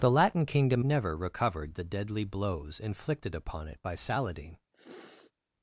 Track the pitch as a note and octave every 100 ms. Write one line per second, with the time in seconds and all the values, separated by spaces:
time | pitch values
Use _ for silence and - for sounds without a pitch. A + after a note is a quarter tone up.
0 | B2+ C3+ F3 F3 D3+ C#3+ C3+ A#2+ C3 D3
1 | G2 D#2 F2+ - A#2+ E2+ D#2 D#2+ F2 G2
2 | G#2 G#2+ G#2 G2 G2+ E2+ D2 - G#2+ G2+
3 | - D3 G2+ E2 - D#2+ D#2 - F#2 F2
4 | - A#2 A#2 D#2 D2+ E2 _ _ - -
5 | - - - _ _ _